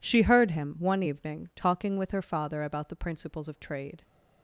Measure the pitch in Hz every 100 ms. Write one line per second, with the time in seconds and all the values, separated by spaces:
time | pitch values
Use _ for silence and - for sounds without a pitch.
0 | - 233 196 247 226 160 143 156 180 190
1 | 175 143 156 151 175 - 180 180 202 196
2 | 190 196 - 160 151 151 147 147 151 165
3 | 175 160 160 160 151 147 - 143 139 165
4 | _ _ _ _